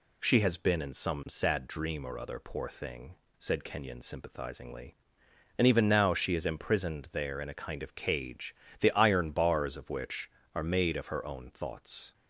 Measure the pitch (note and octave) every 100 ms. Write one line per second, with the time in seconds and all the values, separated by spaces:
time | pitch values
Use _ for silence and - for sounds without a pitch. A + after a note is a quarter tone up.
0 | _ _ - A#2+ G2 E2+ F#2 E2+ C#2+ C2+
1 | F2 D2 C#2 - F2 D2 B1+ D#2+ D#2+ D2+
2 | B1+ A#1+ A#1+ A#1+ - - B1 - C#2 B1
3 | C2 - _ _ - D#2+ - D#2+ C2+ B1
4 | - - - - B1 B1+ B1 A#1+ A#1+ _
5 | _ _ _ _ _ - B2 A2+ G#2+ G#2+
6 | G2 E2+ - E2+ E2 D#2+ - G#2 F2 D2+
7 | - D#2+ C#2+ C#2 D2 C#2+ - D2+ D2+ -
8 | - D#2 B1+ B1 - _ - - G#2 G2+
9 | A2 F#2 E2 D2 E2+ D#2 C#2+ C#2+ C#2 C#2
10 | C2 - - _ _ E2+ D#2+ F#2 F2 D2+
11 | - D2 D2 C2 B1+ - C2+ A1 - -
12 | - _